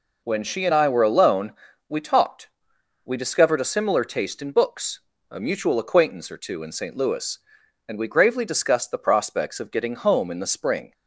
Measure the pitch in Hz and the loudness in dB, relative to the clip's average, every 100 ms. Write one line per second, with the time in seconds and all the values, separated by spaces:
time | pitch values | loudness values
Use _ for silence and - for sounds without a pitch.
0 | _ _ - 110 104 196 185 156 151 120 | _ _ -4 -4 -4 -4 2 2 4 4
1 | 110 127 170 98 107 _ - _ _ 151 | 4 6 4 4 -4 _ -20 _ _ -8
2 | 151 262 - - - _ _ _ _ _ | 2 2 2 -4 -20 _ _ _ _ _
3 | - 127 127 - 160 156 - 208 208 156 | -8 -6 -2 4 4 4 -2 -2 0 0
4 | 113 131 95 - 143 202 - - - - | 0 -4 -6 -6 0 2 2 -2 -10 -10
5 | _ _ _ - 117 196 175 120 - 180 | _ _ _ -8 -6 -2 0 -2 4 4
6 | 160 90 - 80 - 87 80 - 92 127 | 4 -2 -14 -14 -10 -8 -8 -8 -10 -4
7 | 131 76 - - _ _ _ _ - 107 | -2 -2 -6 -12 _ _ _ _ -14 -8
8 | 110 156 208 247 220 - - 123 - - | -2 2 2 2 -6 -4 0 0 0 -4
9 | - 107 - - 78 - 107 113 117 120 | 2 2 0 -4 -6 -8 -6 -4 -6 -2
10 | 208 160 87 87 92 - 143 95 57 _ | 0 0 -2 -6 -6 -4 -2 -4 -6 _